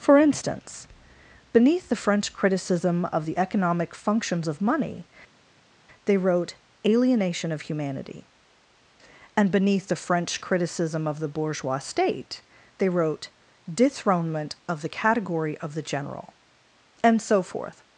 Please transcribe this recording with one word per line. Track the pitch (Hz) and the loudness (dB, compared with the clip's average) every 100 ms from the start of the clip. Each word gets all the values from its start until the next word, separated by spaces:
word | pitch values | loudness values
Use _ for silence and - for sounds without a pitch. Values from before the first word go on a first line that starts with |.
For | - 285 | 8 8
instance, | 302 - - - - - - - - - - - _ | 6 2 -4 -8 -12 -20 -20 -20 -20 -20 -20 -20 _
beneath | 226 247 349 - | 4 6 2 -2
the | |
French | 233 - 208 - | -2 0 0 -2
criticism | - 196 185 - 175 180 175 180 | -2 0 0 0 0 2 0 -2
of | 170 156 | -4 -4
the | 165 | -4
economic | 190 208 180 175 165 | -2 0 0 -2 -4
functions | - - 220 - 175 160 | -4 -2 -2 -2 -4 -4
of | 147 | -2
money, | 202 311 165 - - - - _ _ _ _ _ _ - - | -2 -2 -4 -8 -18 -20 -20 _ _ _ _ _ _ -6 0
they | 196 | 2
wrote | 185 180 170 - _ _ 202 | 4 2 -2 -10 _ _ 2
"Alienation | 226 254 247 185 170 165 | 4 4 4 2 -2 -4
of | 151 | -6
Humanity," | - 151 143 135 - - _ _ _ _ _ _ _ _ - - - - | -6 -6 -4 -6 -10 -16 _ _ _ _ _ _ _ _ -20 -20 -4 0
and | 202 | 2
beneath | 196 196 196 - | 4 4 2 0
the | 170 | -4
French | - 175 170 - | 0 -2 0 -8
criticism | - 185 170 - 165 156 156 | -2 0 0 -2 -2 -2 -4
of | 147 | -4
the | 156 | -6
bourgeois | 156 156 147 135 131 | -4 -4 -4 -4 -6
State | - - 370 139 - - _ - _ - | -4 0 0 -2 -10 -16 _ -20 _ -2
they | 190 | 0
wrote | 175 160 147 - _ _ _ - | 2 0 -2 -12 _ _ _ -10
"dethronement | 165 269 - 214 180 165 156 151 - - | 2 2 2 0 2 0 -4 -6 -10 -6
of | 160 | -6
the | 156 | -6
Category | - 220 226 190 165 156 151 | -2 0 0 -2 -2 -2 -4
of | 156 | -8
the | 156 | -8
General," | 143 143 143 131 - _ _ _ _ _ _ _ | -6 -6 -6 -10 -14 _ _ _ _ _ _ _
and | 233 226 | 4 4
so | - 208 | 2 0
forth. | 180 - - - _ | 2 -8 -10 -14 _